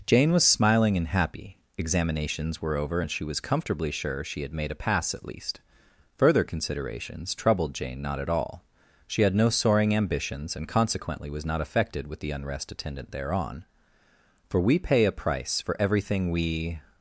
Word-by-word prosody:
Jane 130 +9 +6
was 175 -1 +6
smiling 110 -2 +6
and 85 -2 -1
happy; 95 +2 -2 0.2
examinations 80 -1 -1
were 80 -1 -2
over 75 +4 -1
and 80 -4 -3
she - - -3
was 75 -1 -3
comfortably 75 -2 -2
sure 75 - -4
she 75 - -6
had 70 +2 -8
made 75 -1 -3
a - - -7
pass - - 0
at - - -12
least; - - -7 0.6
further - - +6
considerations 80 +2 -5
troubled 85 -11 +1
Jane 65 +1 -6
not 70 -1 -4
at 70 +4 -5
all; 85 - -2 0.4
she 110 - +1
had 100 -1 +3
no 115 +2 +5
soaring 105 -2 +4
ambitions 85 -7 -2
and 80 - -8
consequently 115 -9 -1
was 75 +1 -7
not 80 0 -2
affected 75 - -1
with - - -11
the 75 - -4
unrest 70 -1 -7
attendant 70 -3 -9
thereon. - - -4 0.8
For 90 - +1
we 130 - +5
pay 135 -10 +4
a 100 - +4
price - - -2
for - - -2
everything 100 -2 +1
we 85 -1 -2
85 Hz, 175 wpm, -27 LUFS, 75-105 Hz, 0.8 s, Jane